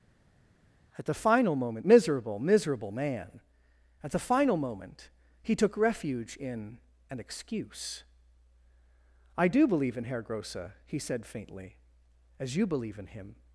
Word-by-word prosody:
At - - -11
the - - -1
final 225 - +4
moment 120 0 -4
miserable, 145 - +6
miserable 145 - +2
man! 130 -1 -6 0.6
at 150 - -9
the 180 - 0
final 255 -3 +3
moment, 105 - -8 0.3
he 220 - 0
took 210 -2 +2
refuge 155 - -1
in 120 -3 -10 0.3
an - - -9
excuse. 70 - -8 1.3
"I 175 +1 +5
do 285 +10 +6
believe 135 - 0
in 120 - -5
Herr 120 -1 -6
Grosse," 110 0 -9
he - - -6
said - - -5
faintly, 95 -8 -14 0.6
"as 130 +3 -6
you 220 +4 +3
believe 120 - -5
in 95 -3 -13
him." - - -17
135 Hz, 135 wpm, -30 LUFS, -, 1.3 s, miserable